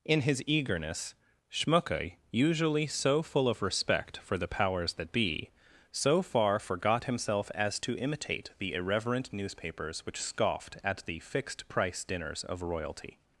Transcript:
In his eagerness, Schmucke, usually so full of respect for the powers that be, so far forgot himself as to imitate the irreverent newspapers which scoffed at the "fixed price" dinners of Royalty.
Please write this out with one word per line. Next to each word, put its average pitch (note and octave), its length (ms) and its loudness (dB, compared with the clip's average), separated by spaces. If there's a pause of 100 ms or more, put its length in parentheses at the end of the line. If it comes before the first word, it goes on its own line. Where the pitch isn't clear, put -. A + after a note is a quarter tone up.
In D#3 180 4
his C3 260 2
eagerness, G#2 680 0 (340)
Schmucke, E2 680 0 (140)
usually D#3 560 2
so C#3+ 340 2
full C#3 260 2
of A2+ 140 2
respect - 560 0
for - 200 -2
the F2 100 0
powers F#2 460 0
that E2 180 -8
be, G2 400 -2 (400)
so D#3 300 4
far G#2+ 380 4
forgot G#2+ 440 2
himself A2+ 500 0
as G#2 280 0
to - 160 -2
imitate - 640 -4
the F#2 140 -4
irreverent G#2+ 580 0
newspapers E2 760 -6
which - 160 -8
scoffed - 600 -2
at G2 220 -2
the E2+ 140 -6
"fixed - 480 -6
price" - 360 -2
dinners D#2+ 400 -4
of F2 180 -6
Royalty. E2 580 -6 (220)